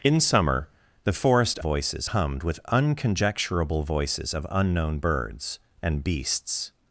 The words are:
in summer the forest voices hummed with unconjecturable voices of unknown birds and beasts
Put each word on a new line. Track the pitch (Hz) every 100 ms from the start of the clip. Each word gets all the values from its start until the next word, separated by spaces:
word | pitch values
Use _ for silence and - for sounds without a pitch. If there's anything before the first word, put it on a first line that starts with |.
in | 139 160
summer | - 113 78 65 69 _ _ _
the | -
forest | 92 135 123 113 -
voices | 80 73 - -
hummed | - - 78 69
with | 82 - -
unconjecturable | 120 147 147 117 98 104 104 - 90 76 80
voices | 76 76 71 - 78
of | 80 -
unknown | 95 95 87 78 76
birds | 82 73 55 53 - - _ _
and | 87 73
beasts | 76 78 - - - - - _ _